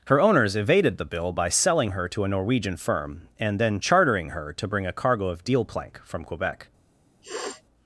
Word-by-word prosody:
Her 135 Hz, +1 st, +5 dB
owners 150 Hz, -, +5 dB
evaded 105 Hz, -, +3 dB
the 90 Hz, -, -6 dB
Bill 85 Hz, +4 st, -5 dB
by 85 Hz, -1 st, -2 dB
selling 115 Hz, -, +3 dB
her 90 Hz, -2 st, -4 dB
to 105 Hz, -, -4 dB
a -, -, -2 dB
Norwegian 100 Hz, +1 st, -1 dB
firm, 75 Hz, 0 st, -5 dB
and 105 Hz, -2 st, -2 dB
then 110 Hz, -4 st, +1 dB
chartering 95 Hz, -, +3 dB
her 75 Hz, 0 st, -9 dB
to 85 Hz, -, -6 dB
bring 100 Hz, -3 st, -3 dB
a 90 Hz, -, -5 dB
cargo 125 Hz, -7 st, 0 dB
of 85 Hz, -1 st, -7 dB
deal -, -, +1 dB
plank -, -, -10 dB
from -, -, -10 dB
Quebec. -, -, -6 dB
95 Hz, 190 wpm, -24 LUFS, 90-110 Hz, -, Her